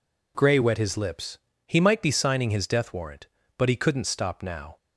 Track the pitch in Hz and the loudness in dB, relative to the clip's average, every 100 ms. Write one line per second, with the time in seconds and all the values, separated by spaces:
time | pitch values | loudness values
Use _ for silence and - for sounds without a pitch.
0 | _ _ _ - 139 143 117 107 104 104 | _ _ _ 2 4 6 4 2 -2 -2
1 | 98 - - - _ _ _ 165 190 220 | -6 -6 -14 -16 _ _ _ 2 4 2
2 | 160 - 143 131 120 104 90 117 - 90 | 0 0 0 0 0 -2 0 -2 -2 -10
3 | 80 71 - _ _ - 127 123 - 135 | -10 -14 -20 _ _ -2 0 2 0 -2
4 | - - 98 - 92 82 76 - _ | -6 -4 -6 -6 -10 -10 -12 -20 _